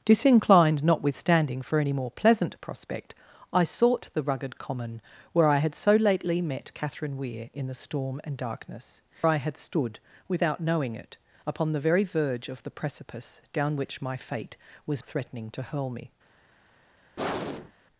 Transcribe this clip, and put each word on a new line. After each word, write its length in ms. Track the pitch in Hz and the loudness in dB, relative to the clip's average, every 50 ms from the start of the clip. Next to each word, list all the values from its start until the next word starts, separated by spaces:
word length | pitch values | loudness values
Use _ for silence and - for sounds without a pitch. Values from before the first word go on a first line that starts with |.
| _ | _
Disinclined 800 | - 220 - - 277 254 226 - - 196 180 160 156 156 143 143 | 6 6 6 8 8 8 8 8 8 8 8 8 6 2 2 4
notwithstanding 760 | 165 165 - - 147 139 - - - 170 165 151 131 127 131 | 2 2 4 2 -2 -2 0 2 4 4 4 4 0 -2 -6
for 180 | 123 - 156 151 | -4 -2 0 0
any 140 | 147 139 139 | 0 0 -2
more 160 | 139 131 120 | -2 -4 -6
pleasant 500 | _ - - 220 233 - 180 - - _ | _ 4 4 4 6 6 2 -4 -4 _
prospect, 540 | - - - - - - - - _ _ - _ - _ - - - _ - | -12 -10 -10 -10 -8 -8 -8 -8 _ _ -20 _ -20 _ -20 -20 -18 _ 2
I 100 | 185 170 | 2 2
sought 460 | - - - 233 240 247 - - - _ | 2 2 2 4 4 4 0 -4 -6 _
the 80 | 160 135 | -4 -2
rugged 340 | 143 135 127 139 131 - | -2 -4 -4 -6 -10 -10
common 420 | _ - - 135 123 120 117 117 110 _ - - - - _ | _ -8 -8 -6 -6 -6 -8 -10 -12 _ -18 -20 -20 -20 _
where 160 | _ 170 160 | _ 4 6
I 120 | 151 147 139 | 6 6 4
had 160 | 151 156 - | 2 0 -2
so 200 | - - 208 208 | 2 4 4 4
lately 460 | 220 220 208 190 180 - 175 170 175 | 6 4 2 0 0 0 -2 -2 0
met 320 | 175 156 135 131 - - _ | -2 -2 -4 -6 -8 -12 _
Catherine 440 | - - 147 - - 156 143 139 | -6 -6 -6 -6 -6 -8 -6 -6
Weir 340 | 131 139 123 117 113 113 117 _ | -6 -6 -6 -6 -8 -10 -10 _
in 140 | 143 135 | -8 -6
the 80 | 131 131 | -6 -6
storm 440 | - - - - 143 135 135 127 - - | -10 -10 -6 -4 -4 -4 -4 -6 -8 -8
and 120 | 156 139 | -8 -6
darkness, 680 | 120 131 117 113 - - - 117 110 - - - - _ _ _ - - | -6 -6 -6 -6 -8 -10 -14 -14 -14 -14 -16 -16 -18 _ _ _ 0 2
I 120 | 165 156 | 2 2
had 180 | 147 120 151 143 | 2 0 -4 -6
stood 440 | - - - - 170 131 117 107 - _ _ - - _ | -6 -12 -4 -2 -2 -2 -2 -6 -10 _ _ -20 -20 _
without 320 | _ 190 165 175 156 151 - | _ -2 0 0 0 0 -2
knowing 340 | 165 160 170 160 139 120 113 | -2 0 0 0 -2 -2 -6
it 220 | 110 - _ - _ _ _ _ _ _ | -8 -12 _ -20 _ _ _ _ _ _
upon 240 | - - - 160 156 | -8 -4 -2 -2 0
the 80 | 151 147 | 0 0
very 240 | 135 160 165 190 208 | 2 2 2 2 0
verge 460 | 180 - 160 151 139 127 120 - - | 0 0 -2 0 0 -2 -4 -6 -10
of 140 | 127 - _ | -12 -10 _
the 80 | 143 | -12
precipice 680 | _ - - 143 - - 143 - - 117 - - - - _ _ - | _ -6 -6 -6 -6 -8 -14 -12 -12 -12 -12 -12 -16 -18 _ _ -2
down 240 | 156 143 147 151 | 0 0 0 0
which 240 | 139 135 - - - | -2 -4 -4 -6 -8
my 160 | 139 131 131 | -8 -8 -8
fate 400 | 123 - - 143 113 - - - _ - - - - _ | -8 -8 -8 -8 -8 -8 -10 -14 _ -20 -20 -20 -14 _
was 160 | - 147 123 - | -6 -6 -6 -6
threatening 480 | - - 147 131 _ - 120 110 110 | -6 -6 -6 -6 _ -10 -10 -10 -8
to 100 | - - | -8 -10
hurl 300 | 123 - - 143 135 131 | -8 -6 -6 -6 -4 -6
me. 220 | 123 113 - - _ _ _ _ _ _ _ _ _ _ _ _ _ _ _ _ _ _ _ _ _ - 370 392 - - - - - - - - _ _ _ _ _ | -8 -10 -12 -14 _ _ _ _ _ _ _ _ _ _ _ _ _ _ _ _ _ _ _ _ _ -6 -6 -4 -4 -4 -6 -8 -8 -10 -14 -18 _ _ _ _ _